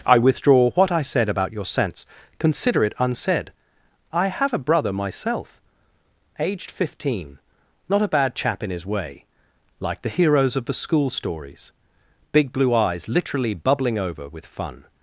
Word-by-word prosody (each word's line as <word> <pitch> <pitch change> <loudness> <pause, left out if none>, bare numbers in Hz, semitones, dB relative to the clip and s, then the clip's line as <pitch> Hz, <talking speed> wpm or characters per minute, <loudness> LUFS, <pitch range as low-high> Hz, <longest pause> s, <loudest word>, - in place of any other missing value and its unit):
"I 125 0 +8
withdraw 125 0 +5
what 185 0 +4
I 170 -2 +2
said 125 -6 +1
about 95 0 -1
your 105 -3 -6
sense. - - 0 0.3
Consider 160 - +3
it 105 - 0
unsaid. 125 -1 0 0.6
I 175 +4 +1
have 270 +8 -1
a - - +2
brother 155 -1 +1
myself. 100 0 -4 0.8
Aged 195 0 -3
fifteen. 110 - -4 0.5
Not 200 +2 +3
a 210 - +1
bad 135 -4 +1
chap - - -2
in 100 - -4
his 90 0 -6
way. 95 -10 -5 0.6
Like - - -5
the - - -2
heroes 145 -7 +3
of 130 - -2
the 140 - -2
school 145 -1 +1
stories. 80 - -6 0.6
'Big 145 -4 +4
blue 130 -2 +2
eyes 100 -5 0
literally 125 -6 -1
bubbling 130 -4 +1
over 85 -7 -5
with - - -14
fun. - - -10
125 Hz, 160 wpm, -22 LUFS, 105-150 Hz, 0.8 s, I